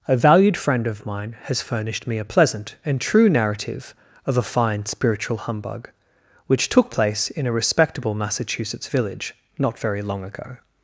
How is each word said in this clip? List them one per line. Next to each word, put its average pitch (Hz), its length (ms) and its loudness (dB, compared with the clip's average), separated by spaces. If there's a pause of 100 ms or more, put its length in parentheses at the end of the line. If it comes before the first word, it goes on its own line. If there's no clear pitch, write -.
A 131 100 4
valued 175 400 6
friend 123 300 0
of 107 180 -6
mine 104 380 -6
has - 180 -4
furnished 110 460 -6
me 113 100 -2
a 107 80 -6
pleasant 107 520 0 (100)
and 139 140 0
true 220 280 6
narrative 113 680 0 (320)
of 127 120 0
a 120 40 2
fine 107 440 0
"spiritual" 113 520 -2
humbug 107 520 -8 (560)
which - 220 0
took - 220 4
place 107 400 0
in 139 160 -6
a 120 60 0
respectable 117 600 0
Massachusetts - 760 -6
village 104 480 -4 (220)
not 127 200 -2
very 104 240 -4
long 98 220 -6
ago. 95 320 -12 (280)